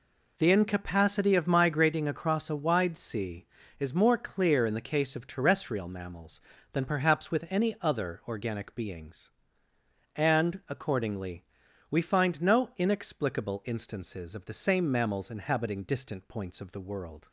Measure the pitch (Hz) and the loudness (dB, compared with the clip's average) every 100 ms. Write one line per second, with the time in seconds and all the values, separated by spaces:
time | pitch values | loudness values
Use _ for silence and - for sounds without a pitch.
0 | _ _ _ _ 160 196 214 208 - 190 | _ _ _ _ 6 6 4 0 0 2
1 | 202 - 196 190 165 175 170 151 160 156 | 2 4 4 4 4 4 4 4 2 4
2 | 147 139 160 156 - 151 151 175 185 160 | -2 -2 -2 -2 -2 -2 2 2 0 -4
3 | - 113 92 85 _ _ - - 135 151 | -6 -4 -4 -6 _ _ -20 -6 -2 4
4 | 220 233 - - 180 143 113 110 - 151 | 4 4 -2 0 2 4 2 0 -2 -2
5 | 135 120 - - 135 190 - 104 90 92 | -2 -6 -10 0 2 2 0 -4 -4 -8
6 | 87 85 82 - - - _ 139 127 147 | -10 -12 -14 -18 -18 -20 _ -6 -2 0
7 | 156 156 - 160 170 196 233 - 165 120 | 2 0 0 -4 -2 0 0 0 -2 0
8 | 90 85 - 110 113 104 - - 107 85 | -4 -6 -8 -6 -4 -4 -6 -6 -6 -6
9 | 78 - - _ _ _ _ _ _ _ | -12 -18 -20 _ _ _ _ _ _ _
10 | _ - 156 160 170 185 - 131 - 131 | _ 0 4 4 2 -2 -10 -8 0 0
11 | 113 101 95 87 _ _ _ _ _ 156 | 0 -2 -6 -8 _ _ _ _ _ -2
12 | 165 190 185 143 180 233 247 - 180 202 | 2 2 2 2 4 4 2 -2 0 0
13 | - - 139 131 104 98 - 117 - 101 | -4 -2 -2 -2 -4 -6 -4 -6 -6 -8
14 | 90 95 85 98 - 107 - 185 170 123 | -8 -10 -10 -10 -10 -4 0 2 2 2
15 | 113 98 95 110 - 127 110 98 95 135 | 2 0 -4 -8 -4 -2 -2 -4 -2 -4
16 | - 95 _ 113 92 - 95 101 92 101 | -4 -10 _ -8 -8 -8 -10 -10 -6 -6
17 | 87 78 - | -8 -12 -18